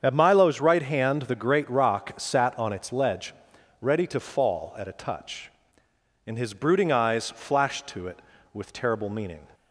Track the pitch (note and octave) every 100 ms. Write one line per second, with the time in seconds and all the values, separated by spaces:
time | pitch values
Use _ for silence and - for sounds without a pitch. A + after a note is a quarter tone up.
0 | C3+ C#3 E3+ G3 F3+ B2 D3+ E3+ C3+ D3
1 | C3 D3 B2 A#2+ A2+ D3 C#3+ B2+ B2+ G2+
2 | - - - C3+ B2 - A2+ G2 - B2
3 | C3 F2+ - - _ - _ _ B2 D#3
4 | F3 C#3 - - B2 E2 D#2+ - F#2+ -
5 | - F2+ - - - _ _ _ _ _
6 | _ _ - A2+ A#2+ G2+ D#3 F#3+ F3 B2+
7 | A2+ A2+ - - - C#3 C#3 - - G2
8 | F2+ - - - _ G#2 G2 - B2 A2
9 | G#2 G#2+ G2 D#2 - _ _